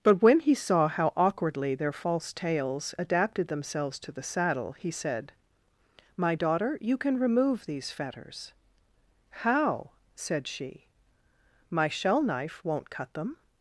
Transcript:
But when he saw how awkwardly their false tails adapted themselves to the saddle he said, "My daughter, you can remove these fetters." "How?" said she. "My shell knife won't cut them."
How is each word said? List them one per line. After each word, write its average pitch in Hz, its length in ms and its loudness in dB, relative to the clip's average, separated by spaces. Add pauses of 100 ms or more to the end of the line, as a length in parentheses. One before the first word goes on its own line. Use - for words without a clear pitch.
But 202 200 6
when 254 160 10
he 294 160 4
saw 165 320 4
how 160 280 0
awkwardly 143 600 0
their 147 160 -2
false 170 420 -4
tails 147 640 -4
adapted 175 500 0
themselves 147 520 -6
to - 120 -14
the 131 100 -12
saddle 143 500 -2
he 170 180 -8
said, 143 440 -6 (800)
"My 170 200 0
daughter, 170 480 0
you 254 160 0
can 269 200 0
remove 247 460 2
these 143 260 -6
fetters." - 640 -10 (760)
"How?" 240 640 0 (220)
said 147 320 -4
she. - 380 -10 (840)
"My 156 180 2
shell 202 320 2
knife 156 420 -4
won't 156 280 -4
cut - 240 -10
them." 214 240 -6 (220)